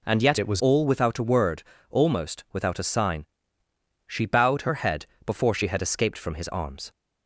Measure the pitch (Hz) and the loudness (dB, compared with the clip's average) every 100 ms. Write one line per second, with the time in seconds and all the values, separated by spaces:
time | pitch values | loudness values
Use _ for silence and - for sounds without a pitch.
0 | - 110 131 147 98 98 131 143 147 131 | 0 4 4 2 0 2 4 4 2 2
1 | 120 113 117 123 95 80 - - _ 131 | 0 0 0 2 2 -2 -12 -20 _ 2
2 | 165 104 76 - - 95 98 - - 117 | 2 2 -4 -12 -10 -4 -2 -2 -4 -2
3 | 101 80 76 _ _ _ _ _ _ _ | -2 -2 -8 _ _ _ _ _ _ _
4 | _ - 110 120 127 139 - 147 104 76 | _ -4 2 4 4 2 -2 -2 -2 -4
5 | - _ - 104 120 101 98 95 - - | -8 _ -8 0 0 0 -2 -2 -4 0
6 | 110 - 87 76 82 92 76 69 - _ | -2 -2 -8 -6 -6 -6 -6 -10 -18 _
7 | _ _ | _ _